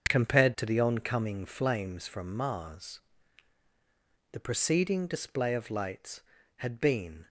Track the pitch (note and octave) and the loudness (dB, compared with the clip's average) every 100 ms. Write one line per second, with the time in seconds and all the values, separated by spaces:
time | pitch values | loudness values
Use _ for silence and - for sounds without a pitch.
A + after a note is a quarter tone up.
0 | - C3 A#2 C#3 C3 A#2+ A2 A2+ A#2 A#2 | 2 2 6 6 6 4 0 4 4 2
1 | - B2 A2 G2 F2+ - C3 A#2 F#2+ F2 | 0 -2 -2 -4 -8 -2 0 0 -4 -8
2 | - G2+ F2+ G#2+ C3+ G2+ D#2+ E2 - - | -8 -8 -6 -4 -4 -4 -8 -14 -16 -16
3 | _ _ _ - _ _ _ _ _ _ | _ _ _ -20 _ _ _ _ _ _
4 | _ _ _ A#2 - A#2 - E3 F3+ F#3+ | _ _ _ -12 -4 -2 2 2 2 0
5 | F3 D#3 - C3+ B2 A#2+ A2+ G#2+ F#2+ G2 | -2 -4 -4 -2 0 0 -2 -4 -4 -6
6 | - - _ - _ _ B2 A#2+ D3+ A#2+ | -14 -16 _ -20 _ _ -6 2 2 2
7 | F2 D#2 E2+ | -4 -12 -16